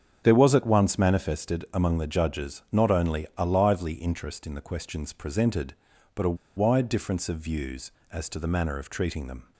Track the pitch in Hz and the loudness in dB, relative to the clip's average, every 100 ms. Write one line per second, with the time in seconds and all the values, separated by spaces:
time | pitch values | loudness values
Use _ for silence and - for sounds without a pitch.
0 | _ _ 117 113 139 135 113 107 98 - | _ _ 4 8 8 6 4 4 4 4
1 | 95 95 - 78 - 85 - 98 87 82 | 4 4 0 -6 -4 -6 -4 0 0 0
2 | 76 90 80 71 71 - _ 107 110 92 | 0 0 0 -2 -10 -12 _ 0 4 4
3 | 85 78 80 - 87 92 104 95 85 80 | 2 -2 -6 -4 0 4 4 2 -2 -4
4 | 87 82 78 - 80 71 - 82 - 82 | -4 -4 -6 -10 -12 -12 -8 -10 -8 -10
5 | 73 - 76 80 117 95 67 - _ _ | -10 -10 -6 0 0 0 -6 -12 _ _
6 | _ - 92 85 _ - 107 131 120 107 | _ -4 -2 -2 _ -2 0 2 0 -4
7 | - 92 - 82 80 78 67 65 - _ | -2 -4 -4 -6 -4 -6 -6 -10 -14 _
8 | _ 82 - 80 82 87 80 71 69 - | _ -10 -8 -6 -2 -2 -2 -4 -10 -4
9 | 87 78 65 64 - | -4 -4 -10 -14 -16